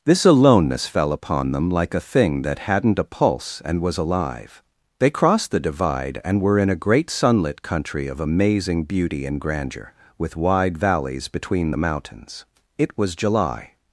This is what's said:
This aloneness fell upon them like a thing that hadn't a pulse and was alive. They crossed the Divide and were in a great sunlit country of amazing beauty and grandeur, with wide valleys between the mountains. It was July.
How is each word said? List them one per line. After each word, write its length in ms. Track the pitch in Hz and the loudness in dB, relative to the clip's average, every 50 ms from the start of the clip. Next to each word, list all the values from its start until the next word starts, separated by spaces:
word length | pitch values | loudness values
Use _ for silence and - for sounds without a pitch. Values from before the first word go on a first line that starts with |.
| _ | _
This 220 | 147 175 185 - | 4 2 6 8
aloneness 600 | 190 160 127 131 143 123 98 80 67 64 64 - | 6 8 8 8 8 8 8 6 4 0 -4 -6
fell 260 | - - 85 76 73 73 | -4 -2 0 0 0 -2
upon 380 | - - - 85 69 67 67 | -4 -2 -2 -2 -2 0 -2
them 180 | 67 69 80 90 | -2 -2 -2 0
like 240 | 87 87 85 - - | 0 0 -2 -2 -4
a 60 | 90 | -8
thing 420 | - - - 139 117 82 71 69 | -8 0 2 2 2 2 0 -2
that 180 | 67 73 71 - | -2 -4 -6 -6
hadn't 380 | - - 98 101 - 117 98 | -2 -2 -2 2 2 2 0
a 60 | 92 82 | 0 -2
pulse 580 | _ - - 151 113 67 62 - - - - - | _ -2 0 0 0 0 -2 -8 -14 -14 -10 -6
and 180 | 76 82 85 | -4 -2 -2
was 180 | 82 90 82 90 | -2 -2 -2 -2
alive. 640 | 80 80 90 92 82 67 62 58 52 - - - _ _ _ _ _ _ _ _ | -2 -2 -2 -2 -2 -4 -8 -10 -14 -18 -20 -20 _ _ _ _ _ _ _ _
They 120 | 123 143 | 0 0
crossed 400 | - - 160 160 208 220 - - | 2 2 2 2 2 2 -2 -2
the 80 | - 80 | -4 -2
Divide 600 | 69 80 71 73 92 82 69 65 65 65 64 - - | -2 -2 -2 -2 -2 -2 -2 -2 -6 -6 -8 -8 -4
and 160 | 87 98 101 | -2 0 2
were 160 | 95 101 101 | 2 2 2
in 140 | 104 98 98 | 2 2 2
a 40 | 95 | 0
great 360 | 82 - 101 110 143 170 - | -2 0 2 2 2 2 -2
sunlit 500 | - - - 123 120 107 82 73 71 - | -4 0 2 4 4 4 2 0 -4 -8
country 460 | - - 87 80 71 - - 73 69 | -8 -4 -4 -4 -4 -4 -6 -6 -6
of 120 | 69 67 69 | -6 -6 -4
amazing 680 | 80 76 80 90 101 104 107 101 90 92 85 82 80 | -4 -2 2 2 2 2 2 0 0 -2 -2 -2 -2
beauty 420 | 76 98 92 87 80 - 71 67 | -2 -2 -2 -2 -2 -4 -6 -6
and 120 | 69 71 71 | -6 -6 -4
grandeur, 540 | - 78 76 73 69 65 - 58 52 - _ _ - _ _ | -4 -4 -4 -4 -6 -8 -10 -12 -16 -18 _ _ -20 _ _
with 180 | _ 82 78 - | _ -8 -6 -4
wide 420 | 80 80 90 95 95 92 92 87 | -2 0 2 2 2 2 0 -2
valleys 500 | 80 101 98 92 80 69 67 65 67 - | 0 0 0 0 0 -2 -4 -6 -8 -10
between 440 | - - - - - 101 90 85 80 | -8 -8 -10 -4 -2 -2 0 0 0
the 80 | - | -2
mountains. 680 | 69 87 82 78 71 - - 55 52 - - - - - _ _ _ _ _ _ | -2 -2 -2 -4 -6 -8 -12 -20 -18 -20 -18 -20 -20 -20 _ _ _ _ _ _
It 200 | - 151 - - | -4 -4 -4 -2
was 200 | - 104 95 85 | -4 -4 -4 -2
July. 540 | - 110 104 107 110 92 71 58 57 - - _ _ _ _ | -4 -2 0 2 2 0 0 -4 -8 -12 -18 _ _ _ _